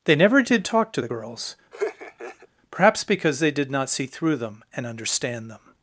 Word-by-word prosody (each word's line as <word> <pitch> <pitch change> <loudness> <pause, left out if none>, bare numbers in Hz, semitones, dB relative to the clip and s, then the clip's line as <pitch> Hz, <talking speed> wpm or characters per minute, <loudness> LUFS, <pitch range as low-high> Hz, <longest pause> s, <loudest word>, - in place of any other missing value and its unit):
They 160 - +7
never 205 - +7
did 235 -5 +2
talk 225 -1 +1
to 140 - -2
the 130 -3 -2
girls. 115 -1 -9 1.1
Perhaps 215 +5 +4
because 170 -8 0
they 155 -2 +3
did 145 -2 -3
not 135 -1 -2
see 135 0 -1
through 155 +4 -2
them 115 -3 -10
and 130 - -6
understand 115 0 -3
them. 110 - -19
140 Hz, 185 wpm, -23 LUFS, 120-190 Hz, 1.1 s, They